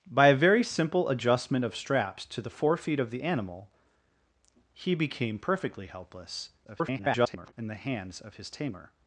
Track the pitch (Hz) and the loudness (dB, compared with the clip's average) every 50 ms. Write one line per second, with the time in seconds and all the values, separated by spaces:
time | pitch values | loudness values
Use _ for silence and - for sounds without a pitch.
0 | _ - 117 135 139 143 139 131 156 185 208 240 233 - - - 156 151 - 180 | _ 0 4 8 8 8 8 8 6 6 6 6 4 0 0 -2 0 2 2 0
1 | 170 147 135 120 110 120 123 123 - - 139 127 123 110 - - - - 139 131 | 2 2 0 2 4 4 4 4 2 -2 -2 0 0 -2 -6 -8 -4 0 0 0
2 | 104 95 95 - - - - - 104 117 - - 156 151 165 160 - 165 151 139 | 0 -2 -6 -12 -16 -10 -10 -10 -10 -10 -6 0 2 2 2 0 0 -2 -2 -2
3 | 127 110 117 127 135 165 180 123 101 90 87 92 101 - _ _ _ _ _ _ | -2 -4 -4 -6 -4 -2 -2 -2 -4 -6 -10 -14 -16 -20 _ _ _ _ _ _
4 | _ _ _ _ _ _ _ _ _ _ _ _ _ _ _ - - 185 180 160 | _ _ _ _ _ _ _ _ _ _ _ _ _ _ _ -6 -2 -2 0 0
5 | 160 139 - - 123 113 110 104 - - 190 190 - 123 - 110 98 92 - 92 | 0 -4 -2 -4 -2 -2 -2 -4 -2 -2 -2 -2 -2 -8 -8 -10 -14 -12 -14 -14
6 | 90 - - 92 85 - - - - - _ _ _ - 107 - 165 - 131 123 | -16 -14 -16 -18 -14 -14 -14 -14 -14 -16 _ _ _ -20 -8 -6 -4 -4 -4 0
7 | 98 143 120 117 120 117 - 92 85 - - - 113 107 107 101 - 139 131 107 | 2 2 4 4 4 2 2 -10 -14 -16 -12 -8 -8 -8 -8 -6 -4 -4 -4 -4
8 | 92 92 90 - - 107 - - 98 - - - 151 135 98 85 76 - _ _ | -6 -8 -12 -14 -16 -16 -16 -14 -14 -14 -8 -8 -8 -8 -8 -10 -16 -20 _ _
9 | _ | _